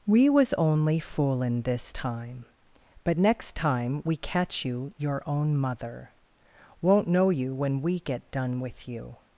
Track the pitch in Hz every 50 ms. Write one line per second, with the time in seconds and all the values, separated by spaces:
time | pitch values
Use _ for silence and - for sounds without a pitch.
0 | _ 202 208 233 262 285 277 285 269 - - - 160 156 156 156 151 156 160 165
1 | - - - - 147 139 135 123 127 123 120 120 113 127 123 127 - - - -
2 | - 127 117 117 117 120 123 123 117 _ _ _ _ _ _ - _ _ _ -
3 | _ 170 170 160 190 214 233 - - - - - - 151 131 120 120 123 135 147
4 | - 160 165 143 - - - 180 180 - - - - 131 123 123 131 143 - -
5 | 147 147 139 139 - - 143 147 151 151 147 143 135 127 123 - 127 117 120 123
6 | 123 - _ _ _ _ _ _ _ _ _ - - - - _ - 175 196 208
7 | - 165 175 180 190 190 180 135 127 131 135 131 143 139 139 135 139 170 185 175
8 | _ - 131 120 _ _ - 135 131 127 123 127 127 123 117 - - - 120 113
9 | 120 123 117 - _ _ _